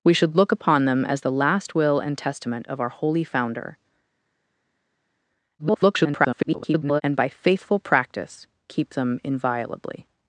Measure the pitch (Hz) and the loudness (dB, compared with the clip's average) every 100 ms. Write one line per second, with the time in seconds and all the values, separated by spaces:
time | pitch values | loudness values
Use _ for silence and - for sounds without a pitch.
0 | 170 170 165 156 196 208 - 147 135 131 | 4 4 2 4 2 2 2 2 2 0
1 | 135 139 135 135 143 196 - 165 151 143 | -2 -2 -2 0 0 0 -2 0 2 0
2 | 139 143 139 143 120 117 - 135 123 - | -2 -4 -6 -6 -8 -8 -8 -6 -6 -4
3 | 156 165 160 135 117 117 - 165 _ _ | -2 -2 -2 -2 -2 -6 -12 -16 _ _
4 | _ _ _ _ _ _ _ _ _ _ | _ _ _ _ _ _ _ _ _ _
5 | _ _ _ _ _ _ 151 214 196 - | _ _ _ _ _ _ -2 4 2 4
6 | 151 143 135 120 - - - 156 143 147 | 0 2 0 2 -2 -2 -2 -2 0 0
7 | 143 139 127 - 185 190 - 202 - 131 | 0 0 -2 0 0 0 0 -4 2 0
8 | 123 - 87 - - _ - - - - | 0 -10 -12 -16 -20 _ -8 -6 -4 -4
9 | 123 123 139 135 127 120 113 - - - | -4 -4 -4 -4 -2 -2 -6 -10 -12 -14
10 | - _ | -18 _